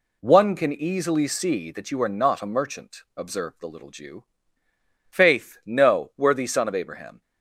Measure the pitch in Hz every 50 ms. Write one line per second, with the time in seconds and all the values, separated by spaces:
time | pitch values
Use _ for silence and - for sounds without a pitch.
0 | _ _ _ _ - 117 156 190 208 208 185 - 170 147 143 - 151 170 190 185
1 | 151 170 165 156 147 135 - - - 185 143 98 82 82 - 104 98 - 143 127
2 | 120 104 98 101 127 143 - - 107 104 107 127 143 - - - - _ - -
3 | _ _ _ - 87 85 95 98 85 80 _ _ - 82 78 80 - 71 71 -
4 | 73 69 76 104 _ _ _ _ _ _ _ _ _ _ _ _ _ _ _ _
5 | _ _ - - 185 170 143 110 - - - _ _ 104 113 131 139 127 104 85
6 | 71 - _ - 139 139 143 127 127 117 - 135 117 107 95 95 82 - 78 -
7 | 73 55 57 - _ _ _ _